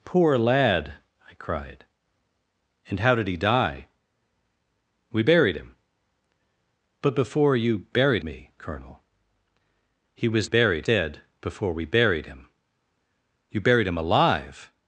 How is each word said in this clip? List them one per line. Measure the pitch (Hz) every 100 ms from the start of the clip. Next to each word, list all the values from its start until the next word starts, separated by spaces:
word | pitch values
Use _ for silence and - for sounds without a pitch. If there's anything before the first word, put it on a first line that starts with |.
'Poor | - 180 165 131
lad!' | 117 135 127 87 - - _ _ -
I |
cried. | - - 80 71 - - _ _ _ _ _ _ _ _ _ -
'And | 95
how | 123
did | 117 98
he | 90
die?' | 101 127 98 67 - _ _ _ _ _ _ _ _ _ _ _ _
'We | 110
buried | 113 170 117 71
him.' | 60 _ _ _ _ _ _ _ _ _ _ _ _ _
'But | 147 135
before | 123 151 147 127
you | 117 107
buried | - 120 139 104
me, | 80 65 - _
Colonel. | - 71 64 - _ _ _ _ _ _ _ _ _ _ _
He | _ 120
was | 110
buried | 95 117 117 80
dead | - 110 78 67 _ _
before | - - 101
we | 82
buried | 78 117 117 80 -
him.' | 67 - _ _ _ _ _ _ _ _ _ _
'You | 110
buried | 98 120 95
him | 85
alive!' | 80 117 160 85 69 71 - _